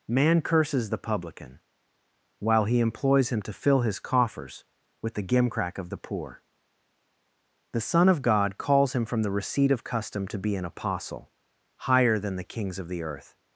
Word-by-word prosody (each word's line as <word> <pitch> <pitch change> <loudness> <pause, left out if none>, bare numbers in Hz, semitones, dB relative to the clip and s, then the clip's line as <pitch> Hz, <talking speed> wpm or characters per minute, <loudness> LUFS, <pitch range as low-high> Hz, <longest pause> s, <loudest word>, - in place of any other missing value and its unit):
Man 150 +8 +4
curses 145 -8 +1
the - - -2
publican, 65 +1 -7 0.8
while 110 +1 +3
he 120 +3 +2
employs 135 +3 +2
him 115 -6 -1
to 105 - -8
fill 135 +5 +3
his 110 -5 -1
coffers 125 -4 -1 0.4
with 115 0 -4
the 105 - -3
gimcrack 115 -4 0
of 90 -3 -7
the - - -7
poor: - - -8 1.3
The 115 - -2
Son 170 - +4
of 170 -8 +3
God 100 -4 +2
calls 140 -2 +3
him 120 -3 0
from 115 0 -2
the 105 -2 -1
receipt 120 +8 +1
of 135 -4 +1
custom 105 -4 -4
to 100 - -5
be 105 +1 -1
an 95 -2 -4
apostle, 85 - -6 0.5
higher 125 -4 +4
than 100 -2 -4
the 90 - -5
kings 95 -1 -6
of 90 - -7
the 90 -1 -5
earth. 75 -4 -9
115 Hz, 175 wpm, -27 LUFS, 100-130 Hz, 1.3 s, Man